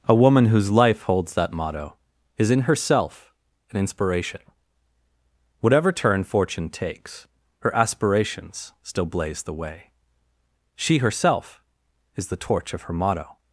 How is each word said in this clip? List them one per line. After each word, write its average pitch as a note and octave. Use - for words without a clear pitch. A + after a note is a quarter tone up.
A A2+
woman B2+
whose G#2+
life A2+
holds F#2
that E2+
motto D2+
is G#2+
in B2+
herself C3+
an G#2
inspiration. F#2
Whatever D3
turn G2+
fortune F2+
takes, -
her -
aspirations G#2
still -
blaze D#2+
the F2
way. D#2+
She -
herself B2
is G2
the F#2
torch -
of F2
her F2
motto. E2+